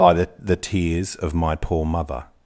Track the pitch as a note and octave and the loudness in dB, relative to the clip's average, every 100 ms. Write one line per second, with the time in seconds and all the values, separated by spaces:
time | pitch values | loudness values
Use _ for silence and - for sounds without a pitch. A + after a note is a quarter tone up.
0 | F2+ E2+ F2+ - - F2+ - G2 E2+ E2 | 6 4 0 -4 -2 -2 0 -2 0 -2
1 | F#2+ - D#2+ E2 D#2+ D#2 - E2 D#2 E2 | -4 -6 -4 0 0 -2 -2 -2 -2 -2
2 | D#2 C2 - _ | -4 -10 -12 _